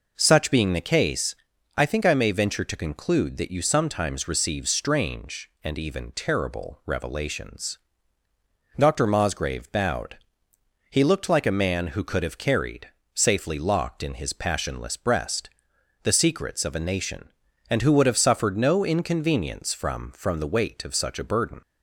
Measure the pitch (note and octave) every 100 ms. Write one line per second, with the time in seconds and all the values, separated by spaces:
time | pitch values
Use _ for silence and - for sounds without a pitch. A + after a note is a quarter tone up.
0 | _ - - D#3 - C3 G2 E2+ - E3
1 | F2+ B1+ - - _ _ _ - D3 A3
2 | G3+ C#3+ A2 F#2+ G#2 - F#2+ - D#2+ D2
3 | - E3+ D2 C2+ F2 F2+ - D3 D#3+ -
4 | D#2+ C2+ - D#2+ - D2 C2 - - D3
5 | D2+ A#1+ - - - _ D#2 D2+ D#2 C2
6 | A#1+ - - C#3 C2 A1 G1+ - - C2
7 | A#1+ C#2+ D2+ - - - - - _ _
8 | _ _ _ _ _ _ _ - - -
9 | A2+ G#2 G#2 - D2 B1+ - G#2 F#2+ B1
10 | - - _ _ _ _ _ _ _ C3+
11 | C#3 G3 - D#3+ - G2 F#2+ F2 E2+ G#2+
12 | - F#2 E2 - - A#2+ B1 A#1 - _
13 | _ - - G2 - D2 E2+ G2 A#1+ _
14 | D2 C2+ C#2+ - F2+ D2+ - B1+ A#1 -
15 | - A2 A1+ - - _ _ _ _ _
16 | - - E3 D#3+ B1+ - E2 D#2+ E2+ F#2+
17 | - - - _ _ _ _ A#2 C3 C#3+
18 | C3 A2+ C3 A#2 G#2+ G2 B2+ F#3+ F#3 D#3+
19 | E3+ E3+ D#3 C#3+ C#2+ G1+ - - D#2 B1
20 | A#1+ - G2 E2 D2+ A2 G#2 - C#2 -
21 | B1+ - C2+ G#2+ A2 - _ _